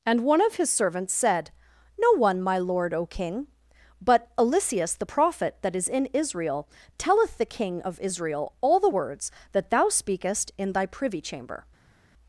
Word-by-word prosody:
And 230 +1 +3
one 305 +6 +5
of 440 +1 +2
his 345 -6 +1
servants 185 +1 +1
said, - - +1 0.5
No 470 0 +6
one, 190 - +3
my 190 0 0
Lord 180 -1 -1
O 165 +1 -2
King; 185 - -7 0.6
but 235 -1 +4
Eliseus 240 - +1
the 210 - -5
prophet 315 +9 0
that 195 -2 -3
is 185 -1 0
in 265 +1 -1
Israel, 170 - -3 0.3
telleth 390 +4 +3
the 230 - 0
King 195 -7 -6
of 185 -1 -8
Israel 165 -6 -4
all 315 +9 +5
the 400 -1 +4
words, - - -3 0.2
that 195 -1 -1
thou 325 - +5
speakest 195 - 0
in 195 -1 -3
thy 190 0 0
privy 270 - -5
chamber. 135 - -11
200 Hz, 170 wpm, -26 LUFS, 180-280 Hz, 0.6 s, No